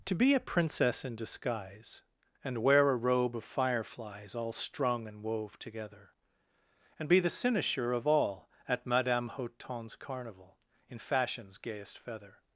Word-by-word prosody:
To 190 -1 +1
be 260 +10 +6
a 270 - +5
"princess 160 - +2
in 125 -3 -5
disguise," 110 -2 -5 0.4
And 125 -4 -4
wear 140 +1 +8
a 135 - +3
robe 125 0 +2
of 115 - -6
fireflies 110 -5 -3
All 115 -1 -3
strung 120 -1 0
and 105 0 -14
wove 110 -1 -5
together, 110 -2 -11 0.9
And 155 - -5
be 180 +3 +8
the 175 -1 +2
cynosure 160 - +2
of 120 -1 -2
all 150 -10 +2 0.2
At 125 -1 -1
Madame 125 -1 +2
Haut 120 -1 -8
ton's 115 -3 -8
carnival, 115 -8 -10 0.3
In 120 - -11
fashion's 120 -7 -1
gayest 105 -3 -7
feather. 105 -5 -12
120 Hz, 155 wpm, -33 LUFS, 110-130 Hz, 0.9 s, wear